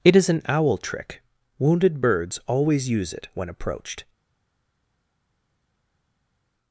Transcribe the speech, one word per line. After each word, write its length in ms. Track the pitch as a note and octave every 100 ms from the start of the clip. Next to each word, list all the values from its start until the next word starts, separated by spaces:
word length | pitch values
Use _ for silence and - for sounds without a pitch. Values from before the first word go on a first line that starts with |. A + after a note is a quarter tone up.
It 120 | F3+
is 140 | F#3+ F3+
an 120 | E3 -
owl 300 | D3 D3+ F#2+
trick. 440 | - - - - _ _ _ _
Wounded 420 | C3+ F3 F#3 D3
birds 380 | B2 F#2 F2 - -
always 420 | B2+ D3+ C#3+ B2+
use 240 | A2 F2
it 160 | - -
when 160 | - F2
approached. 560 | - - C2 - - - _ _ _ _ _ _ _ _ _ _ _ _ _ _ _ _ _ _ _ _ _ _ _ _ _ _